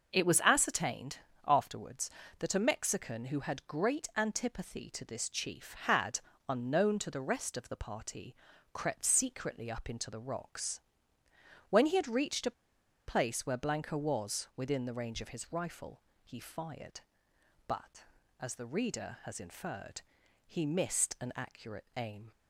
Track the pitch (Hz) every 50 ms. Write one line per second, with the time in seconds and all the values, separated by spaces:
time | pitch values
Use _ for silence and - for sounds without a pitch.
0 | _ _ - 185 170 175 160 - - 202 262 285 - - - - 185 135 113 104
1 | 107 139 - - - _ - - - - 147 131 - - - 110 - - 131 -
2 | - - - - - - - - - - - 190 214 285 302 - - - - 185
3 | - - 117 113 120 131 147 143 - - 143 131 _ - 147 147 170 233 285 320
4 | - - _ 214 214 220 - - - 240 _ - 180 - - - 113 113 - -
5 | 127 - 113 113 - - - - - - - - - - - - - - 214 135
6 | 95 104 - - - - - _ _ - 131 123 120 127 139 170 202 208 208 202
7 | - 165 - 139 131 156 233 269 - - - 247 - - - _ - - 104 110
8 | - - - 120 90 - - - - - - - _ _ _ - - 170 - -
9 | - - - - 262 254 _ - - - - - 120 117 113 - - - 117 117
10 | - - 110 110 117 135 120 - - - _ - - - - - _ _ _ _
11 | _ _ _ _ _ _ _ - - - - - - _ - 208 269 311 349 381
12 | 339 247 220 254 294 - - - - 240 _ _ _ _ _ _ _ _ _ _
13 | _ - - 208 143 117 - - - 147 127 123 - 147 151 151 156 - 165 147
14 | 147 156 143 110 104 104 - - - - _ - 131 127 147 131 123 123 117 123
15 | 120 117 113 - 110 - - 117 - - - 165 175 165 - - - - - -
16 | _ _ _ _ _ - - 117 - - - - 160 165 143 - - - _ -
17 | _ _ _ _ _ _ _ _ _ _ _ _ _ - 113 - - - _ -
18 | - - _ _ _ _ _ _ 131 123 - - 120 117 139 196 254 226 151 113
19 | 101 90 - - - 117 104 - 101 87 - - - 175 131 101 82 80 - -
20 | - _ _ _ _ _ _ _ _ - - 180 160 143 160 185 156 - - -
21 | - - - _ - 123 - 127 127 - _ - - 117 107 - _ _ _ 127
22 | 117 110 104 101 110 110 _ _ _